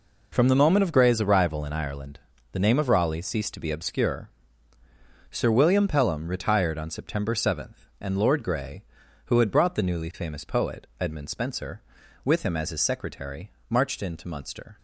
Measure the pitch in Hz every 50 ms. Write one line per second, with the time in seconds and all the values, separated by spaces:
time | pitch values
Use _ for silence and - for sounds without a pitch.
0 | _ _ _ _ _ _ - - 120 127 131 135 143 160 180 202 196 175 - 131
1 | 123 123 120 107 107 95 101 95 90 82 78 76 76 73 76 78 76 69 69 71
2 | 69 71 71 - _ _ _ _ _ _ - 90 95 107 120 143 151 127 110 90
3 | 85 82 80 82 87 - - 110 104 - - - - 80 78 87 - - - 131
4 | 120 90 67 - - - _ _ _ _ _ _ _ _ _ _ - - _ -
5 | - - - - - - - - - 117 110 117 147 170 190 208 202 190 - 147
6 | 127 98 78 76 80 82 92 92 - - 107 104 90 82 78 78 78 80 - -
7 | - - - 107 104 110 113 - - 107 87 76 69 - - _ - _ _ _
8 | - 98 95 98 104 123 143 147 110 95 85 73 67 69 71 98 _ _ _ -
9 | - _ _ _ _ - 120 120 120 101 - 143 170 180 - - 95 90 87 85
10 | 82 82 - - 92 80 76 - - - - 123 104 73 - - - _ _ _
11 | 92 80 78 76 71 - - - 117 69 - - 69 67 87 - _ _ - -
12 | - - - - - - 156 170 - 98 85 78 78 - 80 76 - - - -
13 | - 82 - - 71 69 69 73 92 - _ _ _ _ 113 120 139 - - -
14 | 101 90 85 - - 87 82 73 67 - - - - - 107 _